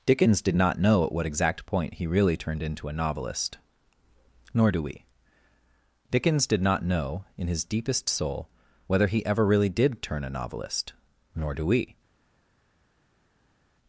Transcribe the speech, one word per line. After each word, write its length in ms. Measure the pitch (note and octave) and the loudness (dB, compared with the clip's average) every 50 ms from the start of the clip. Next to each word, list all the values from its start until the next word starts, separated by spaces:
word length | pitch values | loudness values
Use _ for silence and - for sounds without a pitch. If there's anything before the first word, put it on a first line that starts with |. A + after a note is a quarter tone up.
| _ | _
Dickens 360 | - C3+ - F3+ A3 - - | 2 4 6 6 4 4 4
did 140 | - G2 E2+ | 2 2 2
not 240 | F2+ F#2 F2+ - - | 4 2 2 2 2
know 260 | F2 G#2+ A2 F#2+ D#2+ | 4 4 4 4 2
at 60 | - | 0
what 140 | - E2+ E2 | -2 -4 -4
exact 400 | D#2+ D2+ E2 F2 E2 E2 - - | -4 -2 0 0 0 0 -4 -8
point 300 | - - F#2 D#2+ - - | -4 -2 -2 -2 -4 -6
he 120 | - F2+ | -6 -4
really 280 | D#2+ F2 G2 G2+ F2+ D#2+ | 0 2 2 2 2 2
turned 280 | - - D#2+ D#2+ D2+ D#2 | 0 -4 -6 -6 -4 -4
into 240 | D#2 D2+ - - | -6 -6 -6 -8
a 60 | D2 D2+ | -8 -6
novelist. 640 | D#2+ D#2+ D#2 D2+ D2 B1+ A#1 - - - - - - _ _ _ _ _ _ _ _ _ _ _ _ _ _ _ _ _ - - | -2 -2 -2 -2 -4 -6 -8 -6 -6 -8 -8 -10 -14 _ _ _ _ _ _ _ _ _ _ _ _ _ _ _ _ _ -4 0
Nor 180 | A#2 A2+ G#2+ | 2 2 2
do 100 | E2+ E2+ | 2 0
we. 240 | D2+ C2+ - - _ _ _ _ _ _ _ _ _ _ _ _ _ _ _ _ _ _ _ _ _ _ | -4 -6 -10 -12 _ _ _ _ _ _ _ _ _ _ _ _ _ _ _ _ _ _ _ _ _ _
Dickens 380 | - B2 - E3 D#3 D3 C3 | -2 0 2 2 2 2 2
did 140 | - A2 F#2 | 0 0 2
not 220 | F#2 G2 F#2+ - - | 2 2 0 0 0
know, 400 | F2 F2+ E2 C#2+ C2+ D2+ F#2+ G2 _ _ | -2 0 0 -2 -4 -6 -8 -10 _ _
in 100 | - E2+ | -6 -4
his 160 | E2+ F2 D#2+ - | -4 -4 -4 -4
deepest 460 | _ G#2+ A2+ A#2 - B2+ - - - | _ -4 -4 -2 -2 -4 -4 -4 -4
soul, 400 | - - D#2+ C#2+ C#2 - - _ _ _ _ _ _ _ _ | -4 -2 -4 -4 -4 -6 -10 _ _ _ _ _ _ _ _
whether 200 | - F#2 F#2+ G#2 | 0 2 2 2
he 180 | F#2 G#2 A2+ - | 2 2 -2 0
ever 200 | - G#2 A2 A2 | 0 2 2 4
really 240 | G2 G#2 G#2 G#2 G2 | 4 4 4 4 2
did 320 | F2 - B2 C#3+ A#2+ - | 2 2 2 2 0 -4
turn 220 | - - D#2 D2 C#2 | -8 -6 -6 -6 -6
a 60 | C2 | -6
novelist. 640 | C2+ C2 A#1+ A#1 B1+ A#1 G#1+ - - - - - - _ _ _ _ _ _ _ _ | -6 -6 -8 -6 -8 -10 -8 -8 -8 -10 -10 -10 -16 _ _ _ _ _ _ _ _
Nor 180 | E2 D#2 D2+ C#2+ | -6 -4 -4 -4
do 120 | D#2+ D#2 | -2 0
we. 300 | E2 A2+ B2 - - - _ _ _ _ _ _ _ _ _ _ _ _ _ _ _ _ _ _ _ _ _ _ _ _ _ _ _ _ _ _ _ _ _ _ _ _ _ _ | 0 0 0 0 -4 -12 _ _ _ _ _ _ _ _ _ _ _ _ _ _ _ _ _ _ _ _ _ _ _ _ _ _ _ _ _ _ _ _ _ _ _ _ _ _